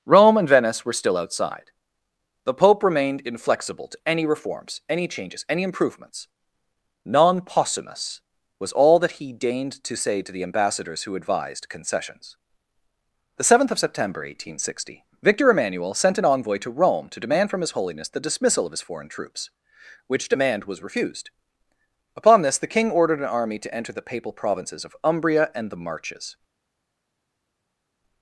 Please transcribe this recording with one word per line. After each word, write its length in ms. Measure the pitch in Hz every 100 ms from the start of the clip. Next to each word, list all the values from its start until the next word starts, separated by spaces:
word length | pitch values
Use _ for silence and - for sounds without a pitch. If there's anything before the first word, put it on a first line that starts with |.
Rome 300 | - 180 214
and 140 | 220 156
Venice 340 | 135 113 113
were 100 | 120
still 220 | - 113
outside. 540 | 90 85 - 87 - _ _ _ _ _ _ _ _
The 120 | -
Pope 280 | 127 190 202
remained 380 | 196 151 139 135
inflexible 680 | 120 117 - 113 - 87 69
to 120 | -
any 220 | 156 165
reforms, 560 | 156 151 101 85 - - -
any 180 | 165 175
changes, 380 | - 92 - -
any 140 | 160
improvements. 640 | 190 180 127 - 60 - - _ _ _ _ _ _ _
Non 360 | - 131 175 180
possumus 800 | 180 170 - - 67 - - - _ _ _ _
was 120 | 95
all 260 | 120 147 170
that 160 | 165
he 180 | - 139
deigned 520 | 117 123 123 139 -
to 120 | -
say 280 | 113 127 101
to 80 | 92
the 100 | 95
ambassadors 600 | 90 98 101 - 82 80
who 120 | -
advised 540 | 95 - 90 71 71 -
concessions. 680 | 85 - 92 - - - _ _ _ _ _ _ _ _ _ _ -
the 60 |
seventh 260 | 131 - 190
of 80 | -
September, 460 | 156 - 104 80
eighteen 320 | 71 73 - 76
sixty, 480 | - - - - _ _
Victor 300 | 170 214 269
Emmanuel 420 | 190 104 90 87
sent 240 | 113 185 190
an 80 |
envoy 320 | 170 135 107 101
to 140 | 127
Rome 360 | 123 175 87 71
to 100 | -
demand 320 | 110 160 202
from 100 | 190
his 100 | 165
Holiness 380 | 123 92 78 78
the 100 | 143
dismissal 460 | 156 - 247 -
of 60 | 87
his 100 | 78
foreign 280 | - 80 76
troops; 420 | - 82 - - _ _ _ - - _
which 220 | 135 -
demand 360 | 139 135 104
was 160 | 98 87
refused. 480 | 90 240 160 - - _ _ _ _ _ _ _ _
Upon 260 | - 214 226
this, 160 | 143 -
the 160 | 160
king 160 | 220 226
ordered 300 | 170 165 151
an 60 |
army 340 | 131 120 113 107
to 140 | -
enter 200 | 113 113
the 80 | 104
papal 320 | - 120 110
provinces 500 | - 110 92 - 87
of 120 | 85 -
Umbria 480 | 151 165 160 156 156
and 180 | 120 110
the 60 | 92
Marches. 600 | 85 78 - - - - _ _ _ _ _ _ _ _ _ _ _ _ _ _ _ _ _ _